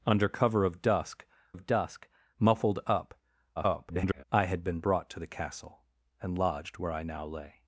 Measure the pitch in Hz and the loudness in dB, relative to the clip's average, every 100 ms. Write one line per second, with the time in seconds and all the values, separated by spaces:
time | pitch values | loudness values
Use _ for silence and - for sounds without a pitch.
0 | - 107 101 - 120 110 95 85 113 95 | 4 4 2 2 2 4 2 2 2 2
1 | 85 - - _ _ 90 92 113 90 - | 0 -14 -20 _ _ -18 0 0 0 -8
2 | - _ _ _ 110 110 110 92 - 98 | -20 _ _ _ 4 6 2 0 0 -2
3 | - - _ _ _ 82 98 82 - 82 | -2 -20 _ _ _ -2 0 0 -4 -4
4 | 87 - - 107 92 87 90 82 98 90 | -2 -4 0 0 2 -2 -4 -2 0 0
5 | - - 80 - 76 - 73 - _ _ | -2 -12 -12 -8 -8 -8 -18 -20 _ _
6 | _ _ 92 90 92 73 - - 90 80 | _ _ -6 0 0 0 -10 -6 -4 -4
7 | 80 78 78 78 73 _ | -6 -8 -8 -10 -12 _